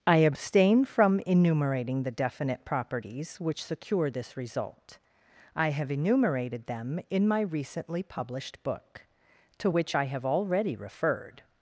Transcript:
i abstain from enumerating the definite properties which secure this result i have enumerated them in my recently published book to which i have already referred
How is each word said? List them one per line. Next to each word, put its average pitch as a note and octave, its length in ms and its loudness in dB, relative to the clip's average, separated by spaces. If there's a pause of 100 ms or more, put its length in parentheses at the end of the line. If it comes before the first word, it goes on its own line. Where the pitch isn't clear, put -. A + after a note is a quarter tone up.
i E3+ 100 8
abstain F#3 680 4
from G3 420 4
enumerating C#3+ 720 2
the B2+ 100 -4
definite B2+ 540 -4
properties B2 760 -6
which D#3+ 240 -4
secure E3 460 -4
this B2+ 260 -10
result - 640 -8 (580)
i D#3+ 140 0
have C#3+ 220 -4
enumerated C#3+ 760 0
them A#2+ 340 -6 (120)
in F#3+ 160 2
my G#3+ 140 2
recently E3 600 -6
published - 640 -10
book - 420 -8 (540)
to G#3 100 0
which E3 300 0
i C#3+ 80 0
have C3 200 -6
already F3+ 520 0
referred - 680 -4 (200)